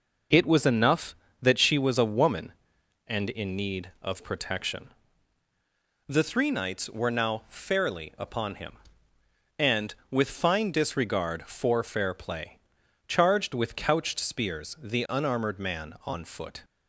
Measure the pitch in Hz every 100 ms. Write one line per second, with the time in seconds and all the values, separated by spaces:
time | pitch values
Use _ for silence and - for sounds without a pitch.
0 | _ _ _ 156 175 160 139 113 120 165
1 | - - _ _ 127 123 - 147 131 123
2 | 113 107 156 87 - - _ _ _ _
3 | - 107 101 113 101 95 101 92 87 -
4 | 85 95 - 92 - 92 - - - _
5 | _ _ _ _ _ _ _ _ _ _
6 | - 143 156 233 294 196 95 95 - 110
7 | 120 117 113 110 - - - 190 175 87
8 | 78 - 98 117 107 98 80 - - _
9 | _ _ _ _ _ - 143 110 107 -
10 | _ 131 135 - 165 196 220 156 151 -
11 | 107 104 85 82 - - 123 117 110 107
12 | 95 90 - 82 85 _ _ _ _ _
13 | - - 175 202 - 123 113 - - 160
14 | - - - - 104 80 78 - 110 120
15 | 117 131 147 123 110 95 95 85 76 -
16 | - 87 80 - 78 - - _